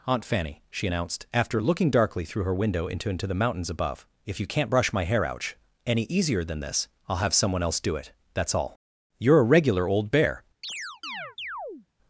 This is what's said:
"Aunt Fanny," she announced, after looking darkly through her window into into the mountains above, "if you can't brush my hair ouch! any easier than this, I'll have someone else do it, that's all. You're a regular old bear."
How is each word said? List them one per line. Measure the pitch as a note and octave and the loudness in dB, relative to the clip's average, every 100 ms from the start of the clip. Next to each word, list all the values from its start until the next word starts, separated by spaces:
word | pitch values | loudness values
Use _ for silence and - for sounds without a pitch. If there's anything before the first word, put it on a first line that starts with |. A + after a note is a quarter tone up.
| - | 0
"Aunt | B2+ | -2
Fanny," | - G#2 D#2+ - _ | 0 -4 -4 -10 _
she | - | -6
announced, | G2 F2 F2 - - | -2 -2 -4 -8 -4
after | A#2+ - A2 | -2 0 0
looking | A2+ E3+ E3+ | 0 2 2
darkly | A#2+ A2 F#2+ | 4 2 0
through | E2+ A2 | -6 -4
her | F#2 | -2
window | F#2 G#2+ F2 E2+ | 0 0 0 -2
into | F2 G#2+ | -4 -4
into | F2+ F#2+ | -4 -2
the | |
mountains | F2+ A#2+ F2+ E2 | 0 0 -2 -6
above, | E2 D#2+ C2 - _ | -4 -4 -4 -14 _
"if | - F#2+ | -10 -6
you | G2 | -4
can't | D#3 C3 | -2 2
brush | B2+ A#2 | 2 2
my | G#2 | 0
hair | E2+ A#2 | 0 0
ouch! | D2 B1 - - _ _ | 0 -4 -10 -12 _ _
any | - A#2 | -2 -2
easier | A2 F3 E3 G2+ | 0 0 0 0
than | E2 D#2 | -2 -6
this, | C#2+ - - _ - | -4 -6 -6 _ -6
I'll | F2 | -2
have | F2 | 2
someone | - G#2+ F#2 | 2 2 2
else | E2+ - | 0 0
do | G#2 D2+ | -2 -4
it, | - _ _ | -6 _ _
that's | - F2 | -4 0
all. | F#2 C#2 - _ _ _ _ | 0 -2 -8 _ _ _ _
You're | A2+ D#3+ | 6 8
a | A2+ | 8
regular | D#3+ C#3 F#2 F2+ | 6 6 2 2
old | G2+ G#2+ | 0 2
bear." | C#3+ B2+ - _ _ - - C6+ A#5 - A#5+ D5+ A4+ - - D#5 D#4 G3 _ | 2 2 0 _ _ -14 -12 -14 -14 -12 -10 -12 -12 -12 -10 -10 -12 -18 _